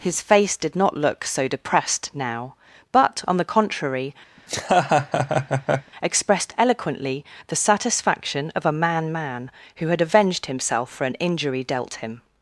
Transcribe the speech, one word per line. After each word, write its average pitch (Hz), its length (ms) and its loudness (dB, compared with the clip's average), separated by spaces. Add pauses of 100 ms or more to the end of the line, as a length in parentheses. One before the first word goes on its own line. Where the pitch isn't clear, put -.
His - 180 -4
face 208 380 4
did - 180 -6
not 190 220 2
look 147 280 0
so 135 220 -2
depressed - 720 -2
now, 123 400 -6 (380)
but, - 340 4
on 180 80 2
the 175 80 0
contrary, 139 720 -2 (1900)
expressed - 560 0
eloquently 147 680 -2 (220)
the - 120 -4
satisfaction 190 960 0
of - 80 -4
a 156 80 4
man 160 400 0
man 131 400 -8 (240)
who 160 120 -4
had 170 120 0
avenged 180 460 4
himself 127 440 -2
for - 140 -6
an 127 120 -2
injury 147 480 -2
dealt 127 320 -4
him. 113 260 -10 (200)